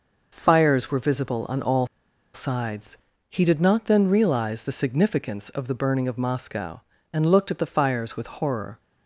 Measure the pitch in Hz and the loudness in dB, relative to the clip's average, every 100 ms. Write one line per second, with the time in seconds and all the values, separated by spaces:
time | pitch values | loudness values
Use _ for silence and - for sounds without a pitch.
0 | _ _ _ - - 160 156 131 - 135 | _ _ _ -2 4 6 6 2 0 -2
1 | 147 127 135 117 - 135 - 131 127 _ | 0 -2 -2 -4 -4 -4 0 0 -2 _
2 | _ _ _ - - 123 113 107 - - | _ _ _ -10 -6 -4 -4 -8 -14 -20
3 | _ _ _ - 175 156 180 220 - 208 | _ _ _ 0 2 4 4 2 4 2
4 | 196 202 208 127 110 113 - - 135 131 | 4 4 2 2 -2 -4 -8 -4 -2 2
5 | 208 147 - 101 - - 123 123 135 135 | 0 0 -4 -10 -8 -10 -6 -4 0 0
6 | 127 120 127 127 - 107 87 - _ _ | -2 -2 -4 -4 -6 -8 -8 -12 _ _
7 | _ 160 160 190 196 - 160 - 139 123 | _ -2 4 4 2 -6 -2 0 0 0
8 | 117 - 113 - 147 117 98 113 _ _ | -6 -8 -10 -6 -4 -4 -8 -14 _ _